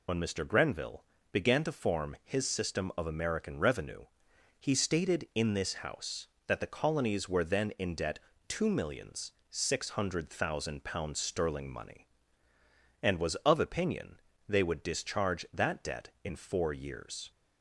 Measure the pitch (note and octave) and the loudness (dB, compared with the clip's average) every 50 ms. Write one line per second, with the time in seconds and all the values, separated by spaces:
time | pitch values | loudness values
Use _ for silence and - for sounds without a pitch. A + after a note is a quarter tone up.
0 | _ - F2+ E2+ E2+ D#2 - - D#2 D2 - A#2 D#3+ D#3 G2+ D2+ C2 A1+ - - | _ -2 -2 -2 -2 -2 -4 -6 -4 2 4 4 4 4 2 -2 -6 -8 -8 -14
1 | _ _ _ _ _ _ - G#2 E2+ A#2+ B2 D3 D#3+ E3+ D3 - - G#2+ F2 D#2+ | _ _ _ _ _ _ -2 2 4 4 4 4 2 -2 -6 0 0 2 2 2
2 | D2+ D2 C#2+ - _ - - C3+ C3 - - - G#2 - - G2+ F#2+ F#2 - - | 0 -4 -6 -12 _ -2 -2 -2 0 0 -2 -2 -2 -2 -2 -2 -4 -2 -4 -4
3 | E2 D#2+ D#2 D#2 E2 E2+ E2 D#2 - D2+ C#2+ D2 E2 F2 - - D2+ B1+ G#1 G1+ | -4 -2 -2 -2 0 0 0 -2 -4 -6 -2 2 2 2 2 2 -4 -6 -10 -14
4 | - _ _ _ _ _ _ _ _ _ _ _ - D3 C3+ C3 - - D#3 D#3+ | -16 _ _ _ _ _ _ _ _ _ _ _ 0 0 2 2 2 2 2 2
5 | F#3 F#3 F3 D#3 - _ _ A2 A2+ A2 G#2 G2 F#2 - - - - - - - | 2 2 0 0 -2 _ _ 2 4 4 4 2 0 0 -4 -6 -8 -10 -8 -8
6 | - - - - - _ _ _ _ - G2+ - - - - - - D3+ D#3+ D3 | -8 -8 -8 -10 -12 _ _ _ _ -2 0 0 0 -8 -4 0 2 2 2 2
7 | B2+ A2 G2+ G2 - - F2+ F2+ E2+ D#2+ G2 G2 G#2+ G#2 - - F#2+ F2+ E2+ D#2 | 2 2 0 -2 -2 2 2 2 4 4 2 2 2 0 -2 -2 -4 -2 -2 0
8 | E2 D2+ - - _ _ _ _ _ _ - - G#3+ A3 G3 C3+ E2+ D2+ C#2+ A#1 | -2 -2 -2 -6 _ _ _ _ _ _ -2 0 2 2 2 2 0 -2 -4 -8
9 | G1+ G1+ - - - - _ _ _ _ - - - - C3+ B2+ - - - - | -12 -12 -12 -12 -12 -12 _ _ _ _ -6 -2 0 2 0 0 0 -4 -2 -2
10 | G#2 F#2+ F2 F2 D#2 - - - F#2+ E2 D#2 D2 - E2 D2 C#2+ _ - - F2 | -2 0 0 -2 -4 -4 -4 -2 -2 0 0 -2 -2 -4 -6 -6 _ -6 -4 -4
11 | D#2+ D2+ C#2 - - - - - E2+ E2 D2 C#2+ C#2 C2+ B1 A#1 G#1+ G1+ - - | -4 -4 -4 -4 -6 -4 0 0 0 0 0 -2 -6 -6 -8 -10 -12 -12 -18 -20
12 | _ _ _ _ _ _ _ _ _ _ _ _ _ _ _ _ _ _ _ _ | _ _ _ _ _ _ _ _ _ _ _ _ _ _ _ _ _ _ _ _
13 | - G#2+ F#2 D#2+ E2+ E2 E2+ - _ C#3+ E3 D3 G#2+ - - E3 F3+ E3 A2 - | 2 2 4 4 2 0 0 4 _ 6 6 6 4 0 0 -2 0 0 -2 -4
14 | - G1+ - - _ _ _ _ _ - G2+ G2+ F#2+ E2+ E2 C#2+ - F2 D#2+ - | -6 -12 -16 -20 _ _ _ _ _ 4 4 6 6 6 2 0 -2 -4 -4 -4
15 | - - - G#2+ G2 F#2 F2+ D#2+ - - - D#2+ G#2 D3+ - - _ - C2 A#1 | -4 -2 0 2 2 2 0 -2 -6 -10 0 0 0 0 0 -4 _ -6 -6 -6
16 | - - _ _ _ - D2+ - - - - F2+ E2+ D#2 D2 C2+ C2+ C#2+ B1+ G#1 | -10 -16 _ _ _ -8 -8 -8 -6 -2 0 0 0 0 -2 -4 -6 -8 -8 -10
17 | G1+ - - - - - _ _ _ _ _ _ | -12 -12 -12 -12 -12 -14 _ _ _ _ _ _